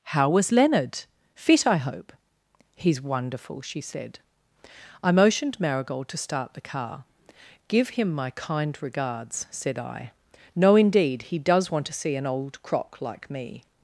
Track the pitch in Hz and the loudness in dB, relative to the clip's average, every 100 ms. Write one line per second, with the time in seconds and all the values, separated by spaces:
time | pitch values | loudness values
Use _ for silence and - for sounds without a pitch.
0 | - 156 139 185 190 240 294 233 123 - | -2 2 4 4 4 4 4 2 -2 -10
1 | - _ _ _ - 320 262 175 123 90 | -16 _ _ _ 4 4 6 2 0 -8
2 | - _ _ _ _ _ _ _ 180 131 | -16 _ _ _ _ _ _ _ 0 0
3 | 139 131 127 123 - 135 - 156 - - | -2 -4 -4 -8 -10 -14 -10 -12 -10 -12
4 | 113 - _ _ _ _ - - - - | -12 -16 _ _ _ _ -20 -20 -20 -2
5 | 180 180 208 208 294 240 165 135 127 131 | 2 6 6 4 -6 -4 -2 -2 -4 -8
6 | 131 - - 143 127 - - 139 120 135 | -8 -10 -6 -6 -6 -12 -10 -8 -8 -12
7 | - _ _ _ - _ _ 220 254 - | -18 _ _ _ -20 _ _ 0 0 -2
8 | 208 151 127 - - 151 151 143 135 139 | -2 -2 -4 -8 -4 -2 -2 -4 -8 -4
9 | 131 117 113 - - - 139 127 120 120 | -4 -6 -8 -12 -10 -6 -6 -6 -8 -10
10 | 123 _ _ _ - 175 190 214 208 202 | -14 _ _ _ -10 4 6 8 6 4
11 | 151 127 - 170 139 180 185 156 139 - | 2 -2 -6 -2 2 2 2 -4 -4 -6
12 | 160 135 135 131 135 - - 151 - - | -6 -4 -4 -4 -6 -12 -4 -4 -4 -10
13 | 131 - - 139 120 110 _ _ | -10 -10 -12 -10 -10 -14 _ _